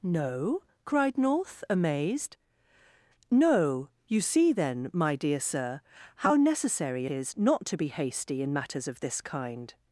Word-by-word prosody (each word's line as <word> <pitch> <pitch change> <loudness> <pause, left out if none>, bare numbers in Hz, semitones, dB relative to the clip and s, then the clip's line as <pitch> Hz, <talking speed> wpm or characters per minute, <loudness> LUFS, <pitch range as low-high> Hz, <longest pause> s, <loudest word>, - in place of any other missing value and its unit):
"No?" 170 - -2 0.2
cried 280 -2 +1
North, 280 +8 0
amazed. 175 - 0 0.9
"No. 170 - +4 0.2
You 220 -2 +2
see, 325 - +5
then, 130 - -2
my 160 -4 +1
dear 145 +1 -1
sir, 130 -2 -2 0.4
how - - +4
necessary 260 - +2
is 135 -1 -5
not 260 +9 +2
to 190 - -2
be 160 -4 -2
hasty 135 -1 -4
in 140 +1 -2
matters 140 -1 -4
of 135 -3 -8
this 145 -5 -3
kind. 120 -4 -8
150 Hz, 140 wpm, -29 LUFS, -, 0.9 s, see